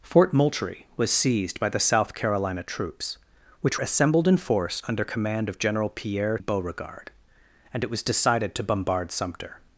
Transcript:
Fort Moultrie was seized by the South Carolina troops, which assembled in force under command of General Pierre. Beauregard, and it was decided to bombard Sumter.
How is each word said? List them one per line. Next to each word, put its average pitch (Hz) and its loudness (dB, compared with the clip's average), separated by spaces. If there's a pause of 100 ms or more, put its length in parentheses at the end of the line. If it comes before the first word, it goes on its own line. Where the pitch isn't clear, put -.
Fort 185 4
Moultrie 135 0 (100)
was 117 0
seized 107 2
by 107 0
the - -2
South - 2
Carolina 98 -2
troops, - -8 (440)
which - 0
assembled 156 2
in 185 8
force 101 0
under 107 -2
command 107 -2
of 98 -8
General 107 0
Pierre. 104 -2
Beauregard, 95 -6 (640)
and 117 -2
it 113 -4
was 117 -4
decided 113 2
to - -4
bombard 92 -2
Sumter. - -8 (160)